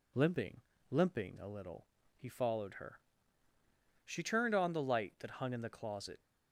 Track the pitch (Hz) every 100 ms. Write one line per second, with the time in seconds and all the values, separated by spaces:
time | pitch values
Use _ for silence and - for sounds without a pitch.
0 | _ 120 160 165 101 - _ _ _ 131
1 | 180 - 92 95 95 104 92 - _ _
2 | _ _ 127 - 120 113 101 - - -
3 | _ _ _ _ _ _ _ _ _ _
4 | - - 165 220 240 208 175 165 135 117
5 | 98 _ 113 - 131 123 113 - 113 101
6 | 98 - _ _ _